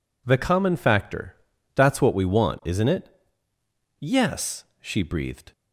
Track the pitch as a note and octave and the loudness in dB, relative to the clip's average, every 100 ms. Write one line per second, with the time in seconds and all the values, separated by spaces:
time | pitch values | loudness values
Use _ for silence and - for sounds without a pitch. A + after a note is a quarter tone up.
0 | _ _ B2 B2+ - F3+ F#3+ F3 C3 G#2 | _ _ 0 0 2 2 2 0 2 2
1 | - - F2+ _ _ _ _ - C#3 - | 0 -12 -12 _ _ _ _ 2 2 4
2 | B2+ F#2+ F#2 G#2 F#2+ A1 - F2+ A#2 F#3 | 0 2 0 2 0 -2 -6 -2 0 -2
3 | - _ _ _ _ _ _ _ _ _ | -6 _ _ _ _ _ _ _ _ _
4 | D3 C4 G#3+ - - - _ _ - A2 | -2 0 0 -4 -10 -12 _ _ -6 -4
5 | D#2+ E2 C2 B1+ - _ _ | -4 -4 -6 -10 -20 _ _